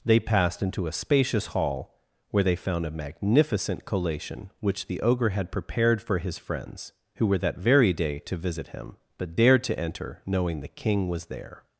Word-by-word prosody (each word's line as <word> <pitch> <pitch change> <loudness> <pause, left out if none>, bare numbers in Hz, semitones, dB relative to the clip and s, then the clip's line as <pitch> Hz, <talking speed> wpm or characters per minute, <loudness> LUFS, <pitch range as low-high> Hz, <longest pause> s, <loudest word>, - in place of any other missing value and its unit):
They 115 0 +6
passed 95 -5 +1
into 95 -2 -2
a - - -4
spacious 130 - +2
hall, 70 -4 -3 0.3
where 100 -1 +3
they 90 -2 +3
found 85 -2 -3
a 80 - -5
magnificent 100 - +1
collation 90 -1 -4
which 100 -2 -2
the 90 - -5
Ogre 120 0 +3
had 95 -2 -3
prepared 115 -1 +1
for 110 -5 -1
his 90 -1 -5
friends, - - -8 0.2
who - - +1
were 100 -2 +3
that - - -2
very 115 +1 +6
day 75 -4 -2
to 95 - -6
visit 85 -1 -5
him, - - -12 0.2
but 85 -2 -7
dared 125 +3 +7
to - - -1
enter 80 0 -6
knowing 90 -5 -1
the 70 - -9
King 100 -4 -1
was 85 -1 -4
there. - - -12
95 Hz, 190 wpm, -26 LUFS, 85-110 Hz, 0.3 s, dared